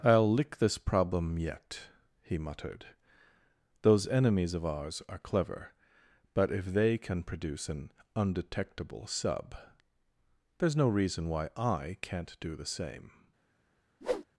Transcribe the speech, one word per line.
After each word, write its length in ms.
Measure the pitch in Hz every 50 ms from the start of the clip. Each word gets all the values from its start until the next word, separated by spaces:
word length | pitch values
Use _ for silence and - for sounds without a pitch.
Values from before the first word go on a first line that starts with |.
| -
"I'll 300 | 123 113 113 110 107 110
lick 240 | 127 147 - -
this 220 | - 117 104 - -
problem 580 | _ - - 95 92 87 90 87 85 82 82
yet," 440 | 82 82 80 - - _ _ - - - - _ _ _ _ _ _ _
he 160 | - 92 78
muttered. 480 | 78 76 73 - - 76 - - - - - _ _ _ _ _ _ _ _ _ _ _ _ _ _ _ _ _ -
"Those 240 | 110 107 101 95
enemies 480 | - 127 131 131 120 104 92 90 85 90
of 100 | 85 82
ours 380 | 82 76 73 71 78 78 - -
are 120 | - - 90
clever, 540 | - - - 98 82 - - - - - _ _ _ _ _ _ _ _ _ _ _ _ _
but 180 | 98 98 -
if 140 | 82 95 92
they 320 | 92 90 101 107 113 117
can 240 | 113 - - 92 87
produce 480 | 87 - - 82 87 78 71 69 - -
an 220 | 80 71 69 - _ _ _ _ _
undetectable 920 | 110 104 98 90 87 82 _ - 104 98 - _ - 90 - - - -
sub, 500 | - - - - 101 73 - - - - - - - _ _ _ _ _ _ _ _ _ _ _ _ _ _ _ _ _
there's 180 | _ 180 165 143
no 120 | 151 143
reason 420 | 123 104 101 98 92 - - 82 82
why 220 | 80 78 78 - _
I 440 | - 113 123 101 71 69 80 95 _
can't 340 | - - 101 87 82 - - _
do 160 | - 82 78
the 120 | 71 71
same." 600 | - - - 90 71 60 - - - - _ _ _ _ _ _ _ _ _ _ _ _ _ _ _ _ _ - 494 494 - - _ _